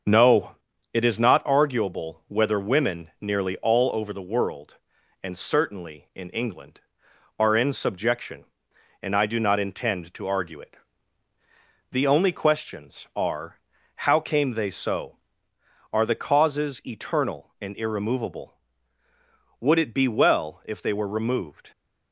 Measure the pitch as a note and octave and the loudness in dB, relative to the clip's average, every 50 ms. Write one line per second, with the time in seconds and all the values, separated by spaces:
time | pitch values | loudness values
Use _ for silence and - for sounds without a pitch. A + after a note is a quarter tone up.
0 | _ G#2+ G#2 A2 A#2+ B2+ A#2+ G#2 - - - _ _ _ _ _ _ _ - A#2 | _ 4 6 8 8 8 6 4 2 -2 -18 _ _ _ _ _ _ _ -2 0
1 | A2+ A#2 F#2 G#2+ A#2 B2 C3+ D#3 - - C3+ C#3+ D3+ C#3+ C3 A#2 G#2 F#2 F2 F#2 | 2 2 2 4 4 4 4 4 4 2 2 4 2 2 0 -2 -2 -2 -2 -6
2 | E2 D#2+ D#2+ - _ _ G2+ G#2 A2 G2+ G#2+ G2+ G2 G2+ B2+ D#3 C#3+ G2+ F2 E2+ | -8 -8 -10 -14 _ _ 2 2 2 2 2 -2 0 2 2 2 2 0 -2 -4
3 | E2 D#2+ _ _ G#2+ G2+ G2+ G2+ F#2+ F#2 F#2+ - - A2+ A2+ A#2+ B2+ C3 - A2 | -10 -16 _ _ -4 -2 -2 0 0 -2 -4 -2 0 2 2 4 2 2 0 -4
4 | A2 G#2 G2 G2 F#2 F2+ G#2+ B2 A2+ F2+ D#2 C#2+ D2 _ - _ _ _ _ _ | -6 -6 -8 -10 -8 -4 -2 0 0 0 -4 -8 -16 _ -20 _ _ _ _ _
5 | _ _ _ _ - - - - - - - D3 D#3+ - G#2 F#2+ F2 E2 D#2 D2+ | _ _ _ _ -10 -10 -8 -8 -4 0 0 0 0 -2 -6 -12 -12 -12 -14 -16
6 | _ _ _ - F#2 F2+ - A2 B2 A2+ - - C#2 - _ - _ _ _ _ | _ _ _ -14 -14 -8 -6 -4 -4 -4 -6 -10 -18 -20 _ -20 _ _ _ _
7 | _ _ _ _ _ _ _ - A2 A2 G#2+ A2+ B2 C#3 G#2 - - A#2+ G2 F2 | _ _ _ _ _ _ _ 0 2 4 4 4 2 2 0 0 -2 -2 -2 0
8 | G#2 A#2+ B2 - - - D#2 C#2+ C#2 _ _ _ _ _ _ _ _ _ _ _ | 0 0 0 0 -4 -14 -14 -14 -16 _ _ _ _ _ _ _ _ _ _ _
9 | - G2 G2+ G2+ G#2+ G#2+ A2+ A2+ A2 G#2 G2+ G#2 G2+ G2 - - - A2+ G2+ F2+ | -6 -2 0 0 0 0 0 0 2 2 2 2 0 -4 -4 -4 -2 -2 -2 -2
10 | E2 E2+ _ - G#2 F#2+ G2 F#2+ F#2 E2 D#2+ D2 C#2 _ - - _ _ _ _ | -6 -12 _ -8 -4 -2 -2 -2 -4 -6 -10 -16 -16 _ -20 -20 _ _ _ _
11 | _ _ _ _ _ _ _ _ _ _ _ _ _ _ _ _ _ _ - B2+ | _ _ _ _ _ _ _ _ _ _ _ _ _ _ _ _ _ _ -4 0
12 | C#3 C#3 C#3 D#3+ F#3+ F#3 - - - D3+ D3+ - - - - D#2 D2 - - - | 2 4 4 4 2 2 -2 2 2 2 2 2 -4 -12 -14 -16 -16 -18 -20 -20
13 | - _ _ G#2 F#2+ F2 D#2 D2+ D#2+ E2+ - _ _ _ _ _ _ _ _ - | -20 _ _ -2 -2 -2 -2 -4 -8 -12 -14 _ _ _ _ _ _ _ _ -6
14 | - D3 D3 D#3+ D#3 - D#3+ D3 C#3+ C3+ A2+ A2+ G#2+ G2 F2+ - - A2 G2 E2+ | 0 2 2 2 2 0 0 0 0 0 -2 -2 -4 -4 -4 -6 -4 -2 -2 -4
15 | D2 C#2 - _ _ _ _ _ _ _ _ _ _ _ _ _ _ _ - G#2+ | -4 -8 -16 _ _ _ _ _ _ _ _ _ _ _ _ _ _ _ 0 0
16 | A2 G#2+ A#2 - - - D3 D3 D#3 D#3 C3+ D3 D3+ D3 C3 - _ C3+ A2+ G#2 | 2 2 0 -4 0 2 4 4 4 2 2 -2 -4 -4 -6 -8 _ -12 -12 -10
17 | - - - D#3 C#3 A2+ E2 C#2+ - _ _ _ G#2 G2 G2+ A2 A2+ A2 A2 G2+ | -8 -2 0 0 0 0 -4 -6 -12 _ _ _ -10 -8 -6 -4 -4 -4 -2 -2
18 | G#2 A2 B2+ B2+ A#2 F#2 - D#2 C#2 - _ _ _ _ _ _ _ _ _ _ | -2 -2 -2 -2 -4 -6 -8 -10 -14 -14 _ _ _ _ _ _ _ _ _ _
19 | _ _ _ _ _ _ _ _ _ _ _ _ A2+ C3 E3 D#3+ D#3 A#2+ G#2 C#3 | _ _ _ _ _ _ _ _ _ _ _ _ 2 2 4 4 2 -2 0 0
20 | C3 B2+ G#2+ A#2 D3+ F3 C#3+ F#2 D#2+ D2+ D#2 - _ - G#2+ - - A2+ G#2 G#2 | 0 0 2 4 4 4 4 2 -2 -6 -10 -12 _ -10 -10 -4 -2 -2 -2 -2
21 | G#2+ G2 G#2 A2 A2+ A#2 B2+ A#2 F2+ D2+ - - _ - _ _ _ _ _ _ | -2 -2 -2 -2 -2 0 -2 -2 -4 -6 -14 -20 _ -20 _ _ _ _ _ _
22 | _ _ | _ _